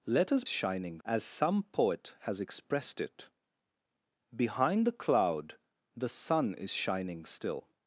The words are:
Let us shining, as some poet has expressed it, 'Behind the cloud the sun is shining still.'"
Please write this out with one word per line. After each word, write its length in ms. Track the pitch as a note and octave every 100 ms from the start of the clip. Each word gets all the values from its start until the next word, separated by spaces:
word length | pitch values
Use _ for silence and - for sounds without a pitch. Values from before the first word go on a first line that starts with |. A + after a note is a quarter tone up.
| -
Let 240 | B2 F#3+
us 120 | C#4 -
shining, 540 | - G2 F#2+ F2+ E2+
as 200 | - A2+
some 380 | - - D#3 G3+
poet 520 | G3 - A2 E2+ - -
has 180 | - G2
expressed 640 | G2 - _ C#3+ - -
it, 260 | D#2+ - - _ _ _ _ _ _ _ _ _ _
'Behind 520 | A#2+ A#2 A2+ C3+ G3+ A#3
the 100 | -
cloud 600 | - A#2+ F#2 D#2+ D2+ - _ _ _
the 140 | - B2
sun 460 | - - D#3+ A#2+
is 180 | - G2
shining 540 | - - F#2+ F#2 E2+ D#2+
still.'" 420 | - G2 D2 _ _